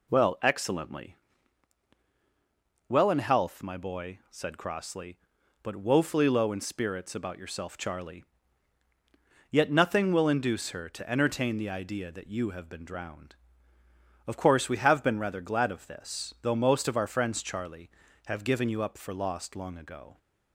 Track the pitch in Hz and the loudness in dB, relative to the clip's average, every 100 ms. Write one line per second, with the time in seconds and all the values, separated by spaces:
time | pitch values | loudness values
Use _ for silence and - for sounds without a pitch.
0 | _ 127 107 - 127 - - 90 76 73 | _ 4 4 4 2 2 -2 -4 -6 -12
1 | - - _ _ _ _ _ _ _ _ | -14 -20 _ _ _ _ _ _ _ _
2 | _ _ _ _ _ _ _ _ _ 127 | _ _ _ _ _ _ _ _ _ 4
3 | 202 156 120 127 87 - 95 92 92 90 | 4 2 4 4 4 -4 -10 -8 -6 -6
4 | 90 98 _ - 87 - 92 82 - 95 | -8 -12 _ -10 -10 -8 -8 -8 -8 -12
5 | 87 90 _ _ _ _ 110 101 101 147 | -12 -16 _ _ _ _ -10 -6 4 6
6 | 160 156 147 120 110 101 - - 110 92 | 6 2 4 4 2 -2 -6 -4 -2 -2
7 | 92 107 92 90 92 - 87 - 110 90 | -8 -8 -8 -10 -10 -8 -8 -6 -6 -4
8 | 87 87 - _ _ _ _ _ _ _ | -8 -12 -18 _ _ _ _ _ _ _
9 | _ _ _ _ _ 139 151 147 175 202 | _ _ _ _ _ 2 4 4 4 4
10 | 190 170 156 143 127 110 - 90 82 - | 4 4 4 2 0 -2 -4 -8 -10 -10
11 | - 127 143 - 123 110 104 95 95 104 | -4 2 2 2 -2 -2 -4 -6 -6 -8
12 | 87 85 - 107 113 90 82 85 82 90 | -8 -12 -8 -4 -2 -4 -12 -14 -10 -10
13 | 85 76 73 - _ _ _ _ _ _ | -10 -14 -20 -20 _ _ _ _ _ _
14 | _ _ - - 151 131 - 117 135 151 | _ _ -10 2 4 4 2 2 4 6
15 | 127 107 104 92 87 110 120 87 - - | 4 0 -4 -6 -4 0 0 -2 -12 -16
16 | - - - - 120 117 127 135 - 117 | -10 -10 -10 -6 -2 2 4 4 2 0
17 | 104 - 120 101 - 92 87 82 85 _ | 0 0 0 -2 -6 -8 -8 -14 -20 _
18 | _ _ - 107 104 127 120 110 104 - | _ _ -8 -4 0 2 2 0 -4 -6
19 | - 95 98 87 - 95 92 87 80 78 | -10 -4 -4 -4 -8 -10 -10 -10 -14 -16
20 | 62 - _ _ _ | -16 -20 _ _ _